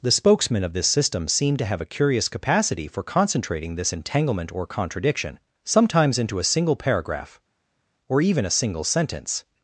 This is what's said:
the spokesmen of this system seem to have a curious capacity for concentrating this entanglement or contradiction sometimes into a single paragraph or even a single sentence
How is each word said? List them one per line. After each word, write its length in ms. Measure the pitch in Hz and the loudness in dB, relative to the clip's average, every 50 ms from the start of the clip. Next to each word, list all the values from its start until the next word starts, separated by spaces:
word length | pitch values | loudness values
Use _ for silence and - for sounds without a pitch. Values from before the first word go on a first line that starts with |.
| - | 2
the 80 | 123 | 0
spokesmen 520 | - - - 202 208 202 - - 120 101 92 | 0 4 6 6 6 6 4 0 0 0 0
of 100 | 87 82 | 0 -2
this 140 | 90 82 | 0 0
system 400 | - - 147 143 - - 92 82 | 2 2 2 0 0 -2 -2 -2
seem 300 | 80 - - 143 143 143 | -2 -2 0 0 0 0
to 80 | 127 123 | 0 0
have 140 | 101 107 82 | -2 -2 -4
a 60 | 82 | -4
curious 420 | _ - - 147 143 131 110 - | _ -2 0 2 2 2 2 0
capacity 600 | - - 98 - 131 156 208 214 - - 85 78 | -2 -4 -4 0 2 2 2 2 0 -2 -4 -6
for 160 | 78 - 101 95 | -6 -8 -8 -8
concentrating 720 | - - 175 202 196 - - - - 87 78 78 82 82 | -2 0 0 0 2 0 -2 -2 -2 -4 -4 -4 -6 -6
this 180 | 85 87 - - | -4 -4 -4 -4
entanglement 580 | 85 80 - - 143 156 143 113 90 85 80 | -6 -8 -2 0 0 0 2 0 -2 -4 -6
or 140 | 82 92 87 | -6 -6 -6
contradiction 720 | - - - 95 85 - - 92 147 143 - - - 62 - _ _ _ _ _ | -4 -4 -4 -4 -4 -4 -2 -2 -2 -2 -2 -6 -8 -10 -14 _ _ _ _ _
sometimes 540 | - - 214 233 214 - 170 156 143 120 | 2 4 4 4 6 4 4 4 4 2
into 220 | 123 117 104 101 90 | 0 -2 -2 -2 -2
a 100 | 92 - | -2 0
single 260 | - 160 170 165 143 | 0 0 2 0 0
paragraph 640 | - - 139 117 90 78 - 80 71 76 - - _ _ _ _ _ _ _ _ _ _ _ _ _ _ | 0 0 0 0 0 -2 -4 -6 -6 -8 -14 -18 _ _ _ _ _ _ _ _ _ _ _ _ _ _
or 140 | _ 127 143 | _ 2 2
even 240 | 165 196 190 147 101 | 4 4 2 2 0
a 120 | 87 - | 0 0
single 280 | - 135 110 90 80 78 | 0 0 -2 -2 -2 -4
sentence 580 | - - 160 170 - - 71 58 - - - - _ _ _ | -2 0 0 -2 -2 -4 -10 -8 -8 -8 -10 -10 _ _ _